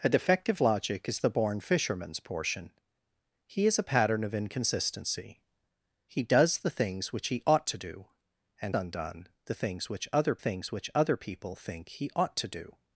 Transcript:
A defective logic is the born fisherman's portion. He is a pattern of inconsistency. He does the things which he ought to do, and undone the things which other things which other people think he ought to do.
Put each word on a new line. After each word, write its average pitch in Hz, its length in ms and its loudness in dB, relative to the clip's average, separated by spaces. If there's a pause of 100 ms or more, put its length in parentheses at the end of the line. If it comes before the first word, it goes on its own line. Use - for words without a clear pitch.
A 131 60 2
defective 185 500 2
logic 107 520 2
is - 100 -6
the 120 100 4
born 107 300 2
fisherman's 90 600 -2
portion. 87 520 -6 (760)
He 202 200 0
is 214 120 4
a 196 60 -2
pattern 110 400 2
of 104 100 -4
inconsistency. 104 1080 -4 (640)
He - 140 -4
does 139 380 6
the 151 100 -4
things 95 420 -2
which - 160 -6
he 123 180 -2
ought 156 220 4
to - 120 -6
do, 90 300 -12 (520)
and 101 140 -2
undone 85 540 -4 (200)
the 117 80 -4
things 92 340 -4
which 101 240 -8
other 151 240 2
things 92 340 -6
which - 240 -8
other 151 240 4
people 92 400 -10
think 82 320 -10
he - 260 -8
ought 175 220 0
to - 100 -4
do. 85 300 -12 (180)